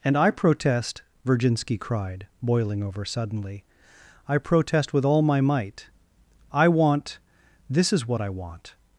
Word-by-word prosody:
"And 135 +1 +2
I 195 +8 +5
protest..." 145 - 0 0.2
Virginsky 120 -3 0
cried, 100 -4 -6 0.2
boiling 115 -4 -1
over 100 0 -7
suddenly: 100 -3 -7 0.6
"I 145 +1 +1
protest 155 -5 +1
with 140 -1 +2
all 150 +2 +4
my 145 -2 +3
might... 135 -8 -1 0.6
I 155 +4 +5
want... 155 -3 +2 0.5
this 180 +8 +2
is 155 - 0
what 120 -3 -2
I 100 - -5
want. 90 -3 -13
125 Hz, 140 wpm, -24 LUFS, 105-145 Hz, 0.6 s, I